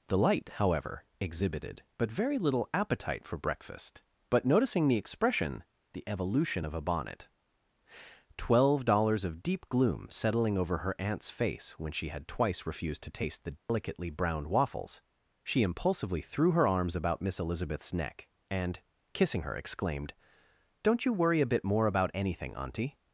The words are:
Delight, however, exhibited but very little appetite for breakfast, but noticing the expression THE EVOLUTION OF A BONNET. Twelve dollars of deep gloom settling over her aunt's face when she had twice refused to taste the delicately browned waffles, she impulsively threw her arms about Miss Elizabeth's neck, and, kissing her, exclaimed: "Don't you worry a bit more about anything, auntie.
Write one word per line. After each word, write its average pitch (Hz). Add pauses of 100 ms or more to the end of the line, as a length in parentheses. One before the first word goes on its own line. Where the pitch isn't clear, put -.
Delight, 101
however, 82 (140)
exhibited 80 (140)
but 113
very 240
little 131
appetite 123
for -
breakfast, - (260)
but -
noticing 170
the 127
expression 90 (300)
THE 90
EVOLUTION 95
OF 78
A 80
BONNET. 73 (1080)
Twelve 131
dollars 107
of 82
deep 185
gloom 113
settling 110
over 87
her 90
aunt's 98
face -
when 80
she 78
had 73
twice -
refused 80
to -
taste -
the -
delicately -
browned 78
waffles, 90 (420)
she 120
impulsively 92
threw 165
her 160
arms 90
about 85
Miss 92
Elizabeth's 82
neck, - (200)
and, 90 (340)
kissing -
her, 55
exclaimed: 73 (680)
"Don't 233
you 262
worry 170
a 120
bit 117
more 107
about 95
anything, 85
auntie. 67 (180)